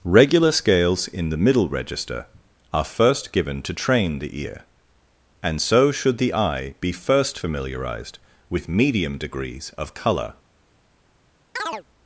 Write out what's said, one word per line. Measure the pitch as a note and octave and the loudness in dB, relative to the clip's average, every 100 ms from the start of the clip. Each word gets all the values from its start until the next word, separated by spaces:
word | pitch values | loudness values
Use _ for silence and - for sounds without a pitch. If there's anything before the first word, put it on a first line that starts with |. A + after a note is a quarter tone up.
Regular | F2 G2 C#3 E3+ D#3+ | 8 8 8 6 4
scales | D3 - F2+ F2 F2+ - | 2 2 4 4 0 -4
in | F#2 E2 | -4 -4
the | D#2 | 2
middle | G#2+ B2+ E2+ | 4 4 0
register | C2+ B1+ - - A#1+ - - _ _ _ | -2 -6 -10 -8 -10 -10 -20 _ _ _
are | D#2 | -4
first | D2+ - A#2 C#3 - | -4 2 2 2 -2
given | F#2+ C#2+ C#2 | -2 -2 -6
to | C2+ | -8
train | F2 - B2+ F2+ C#2+ | -6 0 0 0 -4
the | C#2+ C#2+ | -6 -8
ear, | C#2+ - _ _ _ _ _ _ _ _ | -10 -10 _ _ _ _ _ _ _ _
and | F2 D#2 | -4 -4
so | - A#2 C#3+ | 2 4 4
should | C#3 C3+ A#2+ | 2 -2 0
the | B2+ - | -2 0
eye | G2 C#2 C2+ - | -2 -2 -8 -6
be | F2+ | -6
first | F2 - C#3 C3+ - | -4 0 0 0 -6
familiarized | E2+ D2 C2+ B1+ B1+ A1+ G#1+ - _ _ _ | -6 -4 -6 -6 -8 -8 -12 -18 _ _ _
with | - - | -6 -2
medium | F2+ C#3+ A2+ D2+ C#2 | 2 2 2 -2 -4
degrees | D2+ C2+ C2 B1+ - - | -8 -8 -8 -10 -14 -12
of | D2 | -12
color. | - A#2+ E2 A1 - _ _ _ _ _ _ _ _ _ _ _ B4+ G#4 D#4+ - _ | -4 -2 -2 -6 -12 _ _ _ _ _ _ _ _ _ _ _ -10 -8 -8 -14 _